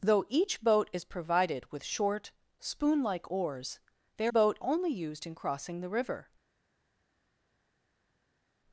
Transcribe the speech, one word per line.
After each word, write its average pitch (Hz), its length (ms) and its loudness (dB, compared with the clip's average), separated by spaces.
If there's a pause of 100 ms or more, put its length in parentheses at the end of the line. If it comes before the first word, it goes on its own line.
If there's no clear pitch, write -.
Though 202 280 4
each 311 320 0
boat 214 320 4
is 180 120 -4
provided 170 640 0
with 147 120 -8
short, 208 480 -2 (280)
spoon 294 440 0
like 190 280 -4
oars, 147 480 -4 (380)
they 220 120 0
boat 214 320 6
only 339 280 0
used 160 360 -6
in 165 100 -10
crossing 170 460 -6
the 180 80 -8
river. 208 400 -4 (2500)